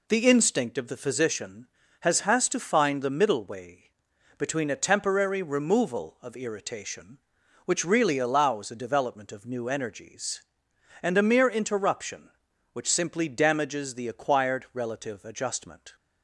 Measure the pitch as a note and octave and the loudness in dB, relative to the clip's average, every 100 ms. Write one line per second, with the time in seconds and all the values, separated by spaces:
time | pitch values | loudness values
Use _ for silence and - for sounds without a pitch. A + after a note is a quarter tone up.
0 | _ A3+ B3+ B3 - D#3 A#2+ C3+ A#2+ B2+ | _ 4 6 6 6 0 -4 -6 -6 -6
1 | C#3+ B2+ D#3 - G2 G2 B2 _ _ _ | -4 2 0 0 -8 -14 -20 _ _ _
2 | E3+ E3+ F#3+ B3 - C4 - D#3+ D3 C#3+ | 0 2 2 2 2 -4 0 2 4 0
3 | C3+ C#3 G#3+ C#3+ G2+ G2 F2+ F2+ _ _ | -4 0 2 2 -2 -14 -14 -20 _ _
4 | _ _ _ _ D3 D#3+ D3 C3+ - G3+ | _ _ _ _ -4 -2 -2 -2 0 2
5 | G3+ G3 G3 G3 E3 C#3+ D3 A3+ G3+ A#2 | 2 0 0 -2 -4 -4 0 0 0 -4
6 | D#2+ _ B2 B2 B2 G#2 - A2 F#2+ - | -8 _ -16 -10 -10 -10 -10 -10 -10 -14
7 | F2 C#3 _ _ _ _ - F3 D#3+ A#3 | -16 -20 _ _ _ _ -4 -2 2 4
8 | G#3+ C3+ B2 C#3 D3 A2 G2 A2+ A#2+ C#3 | 4 2 2 4 2 0 -8 -12 -2 0
9 | B2 G#2 G2+ G#2+ A2 B2+ A#2+ C#3 A#2 - | 0 -8 -16 -16 -8 -6 -4 -4 -6 -10
10 | E2+ - - - _ _ _ _ _ - | -20 -12 -10 -10 _ _ _ _ _ -6
11 | E3+ F#3 G#3 A#3+ B3+ A3 G#3+ G3+ F#3+ - | 2 2 4 4 4 2 -2 0 0 0
12 | - F2 - _ _ _ _ A#2+ - - | -8 -14 -18 _ _ _ _ -6 -2 0
13 | E3+ E3 D#3+ A#2+ D3+ D#3 D3 C#3+ C#3 B2 | -2 -2 -4 2 2 4 -2 -4 -8 -8
14 | A#2 - - C#3 C3 C3 - B2 A#2 G#2+ | -8 -8 2 2 2 -2 -6 -8 -6 -8
15 | A#2 G2+ A2 G#2+ B2+ - - D2+ - _ | -10 -12 -14 -6 -6 -6 -12 -20 -20 _
16 | _ _ | _ _